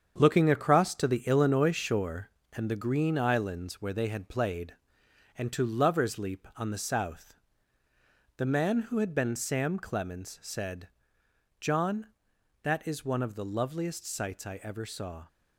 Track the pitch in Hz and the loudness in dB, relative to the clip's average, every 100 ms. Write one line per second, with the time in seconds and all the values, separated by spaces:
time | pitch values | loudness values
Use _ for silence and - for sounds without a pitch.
0 | _ - 147 175 160 143 - 151 185 - | _ 6 6 8 6 4 6 6 6 0
1 | 135 120 - 139 143 135 151 165 - 107 | 0 0 4 4 6 4 2 2 0 0
2 | 90 85 101 _ _ - 110 110 113 139 | 0 -6 -10 _ _ -6 -4 -2 0 0
3 | 160 156 123 123 101 87 90 - 101 98 | 0 2 2 2 0 -4 -8 -6 -4 -2
4 | 113 107 92 123 113 87 85 - _ _ | -2 -4 -6 -2 -2 -2 -8 -14 _ _
5 | _ _ _ - 123 - 120 113 147 165 | _ _ _ -6 -6 -2 -2 2 2 4
6 | 117 - 98 95 - - 110 104 - 120 | 0 -2 -6 -6 -12 -8 -6 -4 -2 -2
7 | 92 76 - - _ _ _ _ _ _ | -2 -8 -20 -20 _ _ _ _ _ _
8 | _ _ _ - 131 143 165 233 220 233 | _ _ _ -4 0 2 2 0 0 -2
9 | 214 143 120 117 - 135 143 185 - 110 | 0 0 0 -2 -2 -2 0 -4 -4 -4
10 | 92 90 92 - - - 95 90 90 _ | -4 -8 -12 -16 -10 -6 -6 -8 -14 _
11 | _ _ _ _ _ _ - 151 175 214 | _ _ _ _ _ _ 0 0 0 -2
12 | 214 _ _ _ _ _ 147 156 - 147 | -8 _ _ _ _ _ -2 -2 -2 -6
13 | 131 127 123 107 98 107 131 160 170 165 | -2 -2 -2 -4 -4 -2 -2 -2 -6 -6
14 | - - 98 95 104 98 107 104 110 - | -10 -6 -6 -6 -10 -10 -10 -8 -10 -8
15 | 95 82 85 _ _ | -10 -10 -16 _ _